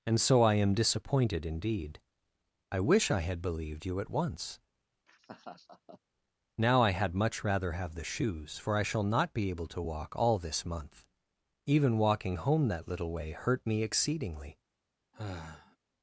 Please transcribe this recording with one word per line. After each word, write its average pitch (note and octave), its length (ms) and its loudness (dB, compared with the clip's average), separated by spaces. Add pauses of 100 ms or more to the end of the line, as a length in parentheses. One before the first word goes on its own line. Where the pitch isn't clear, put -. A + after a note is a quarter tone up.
"And A2+ 140 4
so B2 220 6
I G#2+ 140 6
am G2+ 180 4
disappointed, G#2 720 0
indeed. E2 540 -4 (720)
I G2 80 0
wish D#3+ 320 4
I G2+ 100 2
had F2 200 -4
believed D#2+ 440 -4
you F#2 140 -2
at G#2+ 100 -6
once. C3 500 -4 (2000)
Now B2 240 4
I G#2+ 100 6
had F2+ 220 0
much G#2+ 280 0
rather F#2+ 300 0
have E2+ 220 -6
the E2 100 -8
shoes, E2 540 -4
for G#2+ 180 -2
I G#2 60 2
shall G#2 220 0
not A#2 300 0
be G2+ 160 0
able E2+ 180 -6
to - 140 -6
walk D#2+ 360 -6
all A#2 220 2
this E2+ 280 -6
month; E2 420 -8 (580)
even C#3+ 300 4
walking G#2+ 400 2
home C#3+ 320 2
that E2+ 200 -4
little E2+ 220 -2
way D#2+ 220 -6
hurt - 340 -2
me A2 160 0
exceedingly. G2+ 760 -4 (1500)